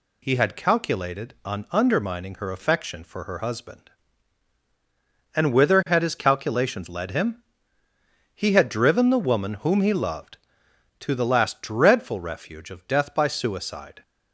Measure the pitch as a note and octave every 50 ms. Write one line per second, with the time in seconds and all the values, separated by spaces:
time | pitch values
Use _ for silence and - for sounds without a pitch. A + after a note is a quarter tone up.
0 | _ _ _ _ _ C3+ C3 B2 A2+ G2 - - - F3+ G#3+ A#3 - - B2 F#2+
1 | F2+ F2+ F2 F#2+ A2+ B2+ - _ _ G2 G#2 G#2 G#2 _ - G3 B3 B3+ A3+ D3
2 | G2+ F#2+ F2 F2 F2+ F#2+ G2 - G#2 F#2+ F#2 - - - D#3+ E3 - - - E2
3 | E2 _ - F#2 E2+ - F2+ F2 A2 A#2+ A#2+ - - - - _ _ _ _ _
4 | _ _ _ _ _ _ _ _ _ _ _ _ _ _ _ _ _ _ _ _
5 | _ _ _ _ _ _ _ D#3 D#3+ D3 A#2 B2+ C#3+ D3+ F#3+ F#3+ F3+ - F3 E3+
6 | E3 E3 - - - C#3 C#3 C#3 - D3+ A2+ A#2+ C3 C3 - G#2 F2 F2+ F2 F2
7 | F2+ F#2 F#2 C#3+ G3 A#3 A3+ - _ _ _ _ _ _ _ _ _ _ _ _
8 | _ _ _ _ _ _ _ - - G#3+ G3 G3 D3+ A#2 - G#2+ A#2 C#3 E3+ A#3
9 | B3 B3 C4 B3+ F#3 C3 A#2+ G#2 G2 G2+ G#2+ G2 - D#3 F#3+ G#3 F#3+ G#3 G#3 E3+
10 | A2 F2 D#2+ D2+ - _ - _ _ _ _ _ _ _ _ _ _ _ _ _
11 | - - C#3 A#2+ B2 A#2 B2+ A#2+ A2 - - _ - - G#2+ A2+ C#3+ F#3+ A#3+ A#3
12 | - - A#2+ F#2+ E2+ E2 D#2+ - - - D#2 D#2 E2 - F#2+ F2 _ - C3+ C#3+
13 | C#3+ - _ - D3+ C#3+ - - - A#2 G2 F2+ - - - D2 D2 - - -
14 | _ _ _ _ _ _